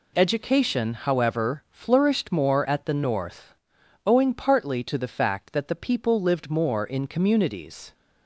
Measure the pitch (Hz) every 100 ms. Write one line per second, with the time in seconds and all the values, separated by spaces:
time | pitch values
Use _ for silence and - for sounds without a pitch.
0 | _ - 185 220 - 277 247 131 113 117
1 | - 131 117 117 113 147 _ _ - 254
2 | 294 262 - 165 139 139 135 143 - 143
3 | 139 107 87 - - _ _ _ _ _
4 | - 247 269 240 - 269 143 123 123 143
5 | 123 - 117 98 - 147 - 165 - 240
6 | 233 226 180 170 135 156 160 110 104 135
7 | 135 165 196 220 165 98 78 - - _
8 | _ _